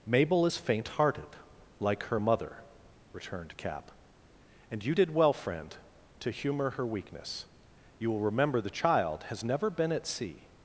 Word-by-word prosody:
"Mabel 155 - +5
is 170 - +2
faint 110 +1 -1
hearted, 150 -2 +1 0.4
like 100 0 0
her 115 -3 -1
mother," 115 +1 0 0.5
returned 85 -5 -10
Cap; - - -7 0.8
"and 110 -2 -7
you 150 +6 +1
did 180 -1 +5
well, 155 -2 +7
friend, - - -7 0.4
to - - -3
humor 140 -2 -1
her 130 -1 -3
weakness. 110 -5 -6 0.5
You 115 0 -1
will 105 - -1
remember 120 +5 +3
the 100 -2 -4
child 75 -3 +2
has 115 -3 -7
never 140 - 0
been 165 -2 0
at - - -3
sea." - - -5
125 Hz, 160 wpm, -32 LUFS, 110-150 Hz, 0.8 s, well